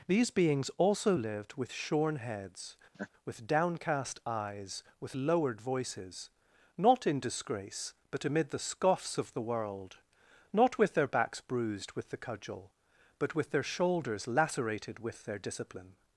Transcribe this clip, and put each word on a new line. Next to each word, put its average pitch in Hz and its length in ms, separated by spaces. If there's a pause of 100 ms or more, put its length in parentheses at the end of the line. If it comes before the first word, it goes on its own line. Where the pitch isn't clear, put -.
These 220 240
beings 147 460
also 196 400
lived 107 400
with 127 160
shorn 156 460
heads, 107 600 (500)
with - 200
downcast 156 800
eyes, 104 560 (180)
with 139 160
lowered 135 460
voices, 120 720 (460)
not 240 300
in 143 140
disgrace, - 720 (180)
but - 140
amid 147 260
the 139 80
scoffs - 600
of - 140
the 127 100
world, 104 540 (560)
not 240 260
with 208 160
their 147 140
backs - 320
bruised 110 520
with - 180
the - 60
cudgel, 101 540 (480)
but 139 160
with 151 160
their 139 120
shoulders 170 640
lacerated 117 720
with 110 260
their 104 140
discipline. 95 560 (220)